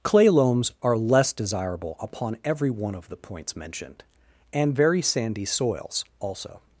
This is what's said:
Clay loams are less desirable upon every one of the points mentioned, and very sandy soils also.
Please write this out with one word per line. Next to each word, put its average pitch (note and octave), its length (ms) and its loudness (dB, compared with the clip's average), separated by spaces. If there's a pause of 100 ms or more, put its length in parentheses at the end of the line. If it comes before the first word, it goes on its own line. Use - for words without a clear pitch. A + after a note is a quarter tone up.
Clay G#3+ 260 8
loams B2+ 420 4 (100)
are A#2+ 160 2
less B2 340 4
desirable F#2 680 -6
upon A2+ 440 -8
every C#3+ 280 -2
one G#2 240 -4
of F2 120 -14
the - 100 -12
points - 380 -12
mentioned, D#2+ 480 -12 (480)
and D3 240 0
very D#3+ 260 2
sandy A2 440 -2
soils - 600 -4 (140)
also. G2+ 420 -10 (180)